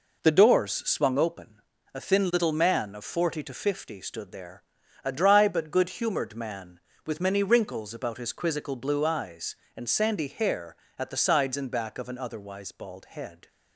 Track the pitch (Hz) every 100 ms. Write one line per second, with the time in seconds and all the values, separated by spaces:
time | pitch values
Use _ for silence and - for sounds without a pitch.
0 | _ _ 160 151 220 180 104 - - -
1 | 139 131 160 - 87 107 _ _ _ 131
2 | - 196 190 170 170 156 175 160 104 104
3 | - 170 170 160 143 131 208 190 - 101
4 | - 113 95 98 87 95 _ _ _ -
5 | 139 131 190 208 208 170 156 180 180 -
6 | 233 175 110 110 113 98 90 90 _ _
7 | - 156 185 202 196 233 214 120 104 113
8 | 123 113 120 - 170 147 - 131 135 143
9 | 151 156 98 85 - - _ - 120 -
10 | 214 202 143 - 214 104 85 - _ -
11 | 131 139 - 156 135 135 135 120 110 -
12 | 123 123 123 110 101 98 98 - 98 92
13 | - 147 117 85 - _ _